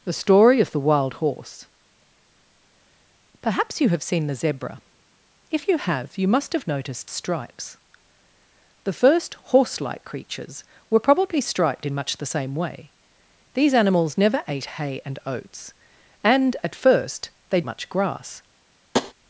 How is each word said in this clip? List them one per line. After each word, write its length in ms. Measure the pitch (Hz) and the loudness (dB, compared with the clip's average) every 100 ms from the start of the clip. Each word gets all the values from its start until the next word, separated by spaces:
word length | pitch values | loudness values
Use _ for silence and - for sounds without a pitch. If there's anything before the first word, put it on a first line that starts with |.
The 100 | - | -6
Story 460 | 165 - 196 226 262 | -4 4 8 8 6
of 120 | 175 | 2
the 80 | 151 | 0
Wild 360 | 139 147 135 | 2 2 0
Horse 520 | - 156 - - - - _ _ _ _ _ _ _ _ _ _ _ _ _ _ _ _ _ | -2 -4 -4 -12 -18 -20 _ _ _ _ _ _ _ _ _ _ _ _ _ _ _ _ _
Perhaps 360 | 226 196 480 - | -2 -2 -4 0
you 100 | 262 | 0
have 120 | 165 | 0
seen 240 | - 175 | -2 -2
the 80 | 147 | -2
zebra. 480 | 131 160 135 123 - _ _ _ _ _ _ _ | -2 -2 -2 -8 -12 _ _ _ _ _ _ _
If 160 | 302 - | -4 0
you 100 | 320 | 0
have, 400 | - 139 131 - | 0 -2 -4 -2
you 100 | 190 | 0
must 260 | 254 - | 0 0
have 140 | 330 - | -4 -2
noticed 440 | 139 135 123 - | -4 -4 -10 -10
stripes. 680 | - - 165 117 - - - _ _ _ _ _ _ _ _ _ _ | -10 -6 -6 -6 -14 -16 -16 _ _ _ _ _ _ _ _ _ _
The 100 | - | -8
first 400 | - 254 339 - | 4 4 4 -2
horse 480 | - - 254 240 - | -16 2 2 2 -4
like 240 | 127 - | -8 -8
creatures 580 | - 135 - - - 156 - - _ | -10 -12 -10 -12 -12 -14 -20 -20 _
were 120 | 220 | 2
probably 400 | 240 294 381 311 | 4 4 2 -2
striped 440 | - - 160 120 | -2 0 2 0
in 120 | 147 139 | -4 -4
much 220 | 135 - | -6 -6
the 80 | 143 | -6
same 280 | 151 135 | -4 -4
way. 380 | 139 175 - 156 _ _ _ _ _ _ | -4 -6 -8 -18 _ _ _ _ _ _
These 200 | - 294 | 0 4
animals 420 | 262 202 180 160 - | 4 4 4 2 2
never 280 | 208 240 - | 2 2 -4
ate 320 | 143 - - | -8 -8 -8
hay 220 | 147 135 | -6 -6
and 140 | 139 135 135 | -10 -10 -6
oats; 460 | 123 - - - _ _ _ _ _ | -8 -10 -18 -20 _ _ _ _ _
and, 340 | 208 269 262 - | 2 4 2 0
at 140 | 165 - | -6 2
first, 540 | 262 185 107 - - _ _ | 4 4 0 -10 -14 _ _
they 100 | 180 | -2
much 260 | 131 - - | -2 -10 -6
grass. 520 | 185 196 120 - - _ _ _ _ _ - - _ | -2 -2 -4 -12 -18 _ _ _ _ _ -6 -6 _